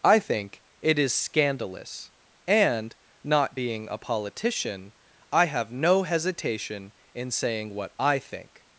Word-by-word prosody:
I 220 Hz, -, +8 dB
think 105 Hz, -, -3 dB, 0.2 s
it 155 Hz, -1 st, +3 dB
is 135 Hz, -3 st, +3 dB
scandalous, 135 Hz, -13 st, -1 dB, 0.4 s
and, 125 Hz, -, +3 dB, 0.3 s
not 145 Hz, -2 st, +2 dB
being 115 Hz, -4 st, -4 dB
a 105 Hz, -, -5 dB
politician, 110 Hz, -, -3 dB, 0.4 s
I 175 Hz, -, +6 dB
have 120 Hz, -7 st, -3 dB
no 170 Hz, +9 st, +4 dB
hesitation 115 Hz, -, -3 dB, 0.2 s
in 125 Hz, +1 st, -6 dB
saying 110 Hz, -2 st, -2 dB
what 100 Hz, -1 st, -8 dB
I 140 Hz, 0 st, +3 dB
think. -, -, -14 dB
125 Hz, 130 wpm, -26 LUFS, 110-155 Hz, 0.4 s, I